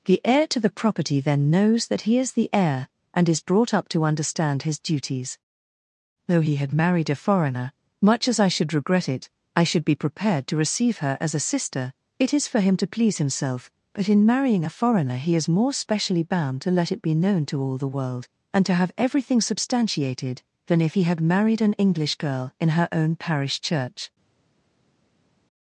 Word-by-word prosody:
The 185 -1 +3
heir 285 +7 +4
to 265 - -1
the 215 -4 +1
property 170 - -1
then 145 +1 +1
knows 215 +6 +4
that - - -3
he 225 +4 +2
is 255 -2 0
the 230 -2 0
heir, 145 -9 +1 0.3
and 175 -1 +3
is 160 -1 +1
brought 215 +7 +2
up 195 -5 0
to 165 -3 0
understand 155 -2 -1
his 155 -2 -3
duties. 135 -5 -4 0.9
Though 175 -2 +3
he 155 -2 +1
had 140 -1 -3
married 160 +1 +1
a 145 - +1
foreigner, 140 -7 -1 0.3
much 220 +5 +4
as 230 -2 +1
I 200 -3 +5
should 170 -2 -1
regret 170 +3 0
it, 130 -2 -5 0.2
I 170 - +4
should 165 0 +1
be 155 - +3
prepared 155 - -2
to 160 - -3
receive 220 +9 +1
her 135 -3 -2
as 165 0 -3
a 150 -3 -1
sister; 140 - -3 0.2
it 260 +2 +1
is 290 - +2
for 235 - 0
him 190 -1 +3
to 200 0 -4
please 220 -4 +1
himself; 135 -4 -3 0.2
but 200 -3 -3
in 210 0 +5
marrying 235 - +3
a 155 - -4
foreigner 185 - 0
he 170 +7 0
is 160 -1 -1
more 215 +12 +2
specially 205 -8 -1
bound 150 -7 -3
to 180 - -1
let 175 -2 +1
it 190 - -4
be 160 -2 -1
known 170 -1 +1
to 140 -1 -4
all 135 -1 -3
the 135 0 -5
world, 125 -2 -6 0.2
and 195 -2 +3
to 190 - +2
have 180 0 +1
everything 255 0 +1
substantiated, 160 - -2 0.2
than 170 -2 +3
if 160 -1 -1
he 195 - +2
had 175 -1 0
married 205 +7 +2
an 210 -1 +3
English 170 -8 +1
girl 130 -3 -5
in 165 -1 +2
her 170 +2 +2
own 160 0 0
parish 145 -5 -2
church. 130 -7 -4
170 Hz, 200 wpm, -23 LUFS, 145-205 Hz, 0.9 s, I